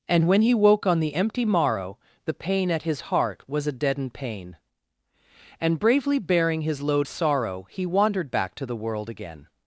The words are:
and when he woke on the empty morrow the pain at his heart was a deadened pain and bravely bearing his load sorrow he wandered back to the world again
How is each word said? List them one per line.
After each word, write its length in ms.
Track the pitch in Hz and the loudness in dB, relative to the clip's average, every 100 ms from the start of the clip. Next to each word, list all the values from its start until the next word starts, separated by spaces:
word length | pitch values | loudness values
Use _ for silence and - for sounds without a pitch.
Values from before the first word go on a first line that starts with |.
| - | 2
and 200 | 175 160 | 2 4
when 140 | 202 | 4
he 120 | 226 | 4
woke 320 | 233 208 208 | 6 6 4
on 140 | 208 170 | 2 2
the 160 | 156 | 0
empty 300 | 156 214 - | 0 -2 0
morrow 520 | 220 185 143 107 92 98 _ _ | 0 2 2 0 -4 -10 _ _
the 80 | - | -8
pain 380 | - 180 190 185 | -6 -2 0 0
at 120 | 160 | 0
his 180 | 165 147 | -2 -4
heart 420 | - 175 117 95 - | -2 0 0 -4 -6
was 200 | 147 147 | -2 -2
a 40 | |
deadened 440 | 127 143 139 131 | -2 -2 0 -4
pain 420 | - 123 104 90 87 _ _ _ _ _ _ _ _ - - | -6 -8 -8 -10 -16 _ _ _ _ _ _ _ _ -20 -4
and 180 | 165 160 | -2 2
bravely 400 | 220 269 277 277 | 4 2 2 -2
bearing 440 | 180 175 165 160 | 2 2 2 0
his 200 | 156 139 | -2 -2
load 260 | 143 143 139 | 0 0 0
sorrow 580 | - 160 139 110 92 92 | -2 0 0 -2 -6 -10
he 160 | - 180 | -6 -2
wandered 440 | 185 214 196 147 | 2 2 0 -2
back 240 | 113 95 - | -2 -2 -6
to 100 | 120 | -6
the 100 | 117 | -4
world 320 | 113 107 107 | -4 -4 -6
again 400 | 113 92 78 78 _ | -10 -12 -14 -20 _